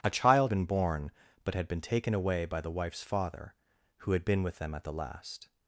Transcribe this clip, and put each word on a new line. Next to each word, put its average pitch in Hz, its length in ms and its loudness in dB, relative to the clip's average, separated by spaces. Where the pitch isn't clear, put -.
A 104 60 2
child 131 420 6
been 98 160 2
born, 87 480 0
but - 120 -2
had 87 120 -2
been 85 140 -4
taken 117 320 -2
away 92 320 0
by 82 160 -4
the 82 100 -6
wife's 87 320 -6
father, - 500 -4
who 98 160 0
had 87 100 2
been 98 180 2
with 90 160 -2
them 78 160 -6
at 73 120 -10
the 76 80 -6
last. - 560 -10